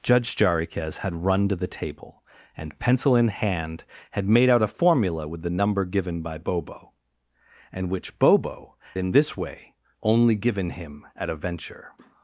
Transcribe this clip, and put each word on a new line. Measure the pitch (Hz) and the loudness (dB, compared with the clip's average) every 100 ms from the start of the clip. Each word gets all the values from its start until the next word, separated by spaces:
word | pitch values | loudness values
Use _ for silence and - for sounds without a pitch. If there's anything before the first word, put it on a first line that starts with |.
Judge | - 123 120 | 4 2 2
Jarriquez | - 98 85 82 - 78 - | 2 2 2 -2 -4 -6 -4
had | 95 85 | -6 -2
run | 90 95 98 | 0 2 2
to | |
the | 90 90 | 0 -4
table, | - 80 - - _ _ - - - | -6 -8 -8 -18 _ _ -20 -20 -12
and, | 78 - | -12 -4
pencil | - 127 139 | 0 2 4
in | 123 117 | 4 2
hand, | - 107 87 80 80 - - - | 0 -2 -2 -4 -10 -14 -20 -8
had | - 98 | -4 2
made | 117 127 | 4 6
out | 120 | 4
a | 107 | 2
formula | - 175 156 95 82 76 | 2 2 4 0 -2 -6
with | 82 | -6
the | 85 | -4
number | 90 101 98 | 0 0 0
given | 92 98 90 85 | 0 -2 -2 -6
by | 80 80 | -6 -6
Bobo, | 85 90 82 - - _ _ _ _ _ _ - - | -2 -4 -4 -14 -18 _ _ _ _ _ _ -20 -12
and | - 90 | -6 -4
which | 92 - _ | -4 -6 _
Bobo | 143 196 85 65 - _ - 95 | 4 4 0 -10 -16 _ -10 -4
in | 92 | 2
this | 117 156 - | 2 2 -6
way | 80 67 - _ _ _ | -8 -8 -20 _ _ _
only | 110 113 117 107 | 2 4 4 2
given | 117 101 90 | 0 -2 -4
him | 85 80 73 - - | -6 -12 -14 -18 -8
at | 87 | -6
a | 78 | -4
venture. | 90 87 - - - - _ _ | -6 -6 -10 -16 -20 -20 _ _